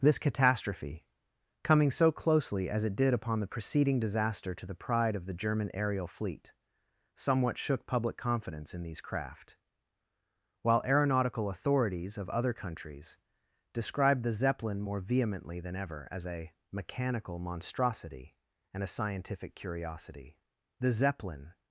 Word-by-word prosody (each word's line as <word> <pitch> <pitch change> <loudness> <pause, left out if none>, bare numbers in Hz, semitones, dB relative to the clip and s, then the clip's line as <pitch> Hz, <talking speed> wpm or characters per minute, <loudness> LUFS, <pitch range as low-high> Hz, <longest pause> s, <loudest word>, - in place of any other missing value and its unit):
This 150 +1 +8
catastrophe 115 - +2 0.6
coming 150 -2 +6
so 160 +5 +7
closely 145 - +2
as 105 +1 0
it 105 -3 -1
did 135 +3 +4
upon 115 -1 0
the 105 - -2
preceding 135 +5 +2
disaster 110 -4 -1
to - - -11
the 95 - -7
pride 115 +4 +1
of 95 -2 -6
the 95 - -5
German 105 +2 -1
aerial 100 -2 -1
fleet - - -7 0.6
somewhat 130 -2 +2
shook 140 -3 0
public 120 -2 -1
confidence 110 - -3
in 90 - -7
these 80 -2 -7
craft, - - -8 1.1
while 115 0 +5
aeronautical 130 -6 +3
authorities 100 -4 0
of 100 -3 -6
other 120 +2 +1
countries 80 -8 -9 0.6
described 135 +2 +3
the 120 - +1
Zeppelin 110 -3 +1
more 100 0 -3
vehemently 100 -5 -1
than 90 +1 -7
ever 80 -8 -7
as 90 -1 -5
a 85 -2 -8 0.2
"mechanical 110 0 -4
monstrosity" 90 - -3 0.3
and 95 - -5
a 100 -3 +3
"scientific 105 -4 -2
curiosity." 85 -2 -8 0.4
The 125 0 +3
Zeppelin 100 - 0
105 Hz, 140 wpm, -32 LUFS, 90-125 Hz, 1.1 s, This